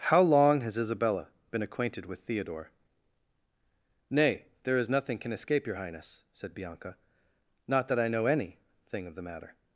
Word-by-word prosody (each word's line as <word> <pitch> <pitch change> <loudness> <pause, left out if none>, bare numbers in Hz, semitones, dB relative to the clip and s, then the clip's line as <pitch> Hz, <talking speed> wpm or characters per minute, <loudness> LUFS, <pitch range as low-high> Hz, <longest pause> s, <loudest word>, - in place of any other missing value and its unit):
How 175 +3 +8
long 145 -4 +7
has 115 -2 -6
Isabella 115 -1 -1 0.2
been - - -2
acquainted - - -4
with - - -10
Theodore?" 95 -8 -6 1.4
"Nay, 150 +2 +3 0.2
there 130 0 +1
is 120 -2 0
nothing 135 -4 0
can 120 - -7
escape 145 +7 -1
your 110 -5 -5
Highness!" 85 -5 -11
said - - -12
Bianca; - - -12 0.7
"not 130 0 +2
that 130 -2 +1
I 115 - +2
know 115 0 0
any 145 +2 +1 0.3
thing 90 - -8
of 85 - -15
the 95 - -11
matter. 85 -2 -13
115 Hz, 165 wpm, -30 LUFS, 105-140 Hz, 1.4 s, How